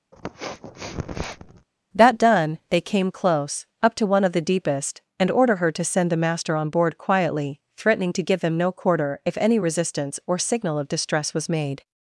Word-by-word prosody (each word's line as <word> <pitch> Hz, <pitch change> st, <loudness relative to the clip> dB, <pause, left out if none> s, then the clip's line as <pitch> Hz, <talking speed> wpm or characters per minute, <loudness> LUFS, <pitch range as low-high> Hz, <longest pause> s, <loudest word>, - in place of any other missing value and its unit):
That 230 Hz, +1 st, +8 dB
done, 185 Hz, -10 st, +4 dB
they 175 Hz, -, +3 dB
came 190 Hz, 0 st, -1 dB
close 155 Hz, -6 st, -1 dB, 0.2 s
up 225 Hz, 0 st, +4 dB
to 220 Hz, -, +1 dB
one 195 Hz, 0 st, +3 dB
of 185 Hz, -, +2 dB
the 175 Hz, -, 0 dB
deepest, 150 Hz, -5 st, -2 dB, 0.2 s
and 185 Hz, -1 st, +2 dB
order 250 Hz, -2 st, +4 dB
her 170 Hz, -3 st, 0 dB
to 175 Hz, -, -4 dB
send 175 Hz, +1 st, +1 dB
the -, -, +2 dB
master 165 Hz, 0 st, -1 dB
on 155 Hz, 0 st, -2 dB
board 170 Hz, -1 st, 0 dB
quietly, 150 Hz, -7 st, -1 dB, 0.2 s
threatening 205 Hz, -5 st, +1 dB
to 190 Hz, -, -2 dB
give 190 Hz, +1 st, 0 dB
them 165 Hz, -1 st, -1 dB
no 175 Hz, +2 st, 0 dB
quarter 155 Hz, -7 st, -1 dB
if 175 Hz, -, -2 dB
any 225 Hz, +2 st, +3 dB
resistance 165 Hz, -5 st, -2 dB
or 180 Hz, 0 st, -1 dB
signal 180 Hz, -7 st, -1 dB
of 145 Hz, -1 st, -5 dB
distress 155 Hz, -1 st, -2 dB
was 160 Hz, +1 st, -4 dB
made. 145 Hz, -4 st, -3 dB
170 Hz, 180 wpm, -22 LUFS, 155-190 Hz, 0.2 s, That